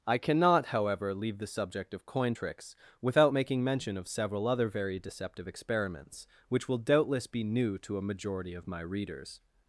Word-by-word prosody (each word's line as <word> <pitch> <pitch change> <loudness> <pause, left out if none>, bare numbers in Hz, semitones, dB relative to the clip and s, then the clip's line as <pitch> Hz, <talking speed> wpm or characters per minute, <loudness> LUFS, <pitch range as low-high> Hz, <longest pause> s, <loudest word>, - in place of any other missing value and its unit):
I 115 - +4
cannot, 160 +1 +6
however, 100 -3 0
leave 105 +1 -4
the 105 0 -7
subject 95 0 -5
of 95 - -10
coin 125 -3 0
tricks 115 - -7 0.3
without 140 +3 +7
making 135 -2 +1
mention 130 -6 -1
of 90 -2 -8
several 105 +1 -2
other 120 -2 +3
very 100 -2 -3
deceptive - - -10
experiments, 100 -10 -4 0.2
which 125 +1 0
will 125 -2 +1
doubtless 140 0 +3
be 115 -2 -3
new 110 -3 0
to 100 - -6
a 95 - -4
majority 95 -2 -5
of 85 0 -12
my 85 -3 -7
readers. 95 +3 -7
105 Hz, 180 wpm, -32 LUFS, 95-125 Hz, 0.3 s, without